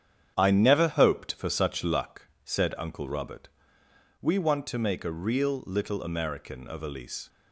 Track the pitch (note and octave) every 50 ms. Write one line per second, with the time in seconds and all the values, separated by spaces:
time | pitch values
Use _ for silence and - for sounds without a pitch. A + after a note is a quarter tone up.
0 | _ _ _ _ _ _ _ - F#2+ G2 G2 G2 G#2+ B2 C#3+ D3 E3 D#3 - D3
1 | C3 G2 - - - - - - - F2 - - F#2+ F2+ - - - E2+ D#2+ C#2+
2 | B1+ - _ - - _ _ _ _ - - - F#2 E2 - - E2 E2 - -
3 | D2 C2 C#2+ D2 C#2 - A#1+ G#1+ - - _ _ _ _ _ _ _ _ _ _
4 | _ _ _ _ - D3 F#3 G3+ E3 D#3 D3 C#3+ - - - A#2+ A2+ G#2 F#2 E2+
5 | - E2+ E2 E2 F2+ G#2+ A#2+ C3 C#3 C#3 C#3 C3 - - F#2+ G2+ G2+ - G#2 -
6 | - E2+ E2+ E2+ D#2+ D#2 D2 D2 _ - - B1+ B1 A1+ D2+ D#2 D#2 D2 C#2+ C2+
7 | A#1+ A#1 - - - _ _ _ _ _